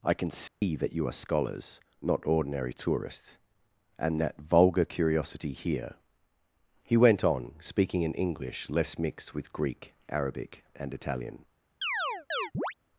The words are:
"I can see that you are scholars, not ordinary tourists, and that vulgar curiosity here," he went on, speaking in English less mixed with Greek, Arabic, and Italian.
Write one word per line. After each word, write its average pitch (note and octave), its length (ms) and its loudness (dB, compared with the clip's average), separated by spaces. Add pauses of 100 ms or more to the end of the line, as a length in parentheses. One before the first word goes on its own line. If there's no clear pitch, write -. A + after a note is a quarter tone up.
"I E2+ 120 4
can E2+ 160 -2
see - 460 -2
that - 160 -2
you D#2 140 0
are B1 40 -2
scholars, B1 680 -2 (220)
not D#2+ 240 0
ordinary C#2+ 480 0
tourists, - 640 -4 (640)
and D#2+ 200 0
that D#2 220 -2
vulgar F2 440 6
curiosity D#2 680 0
here," C2 420 -4 (920)
he A#2 140 2
went A2+ 260 8
on, C2 360 2
speaking - 420 2
in D#2+ 140 0
English - 520 -2
less D#2 300 0
mixed - 380 -4
with - 180 -6
Greek, - 400 -4 (160)
Arabic, - 560 -4 (100)
and C#2+ 160 -6
Italian. B1 540 -6 (1500)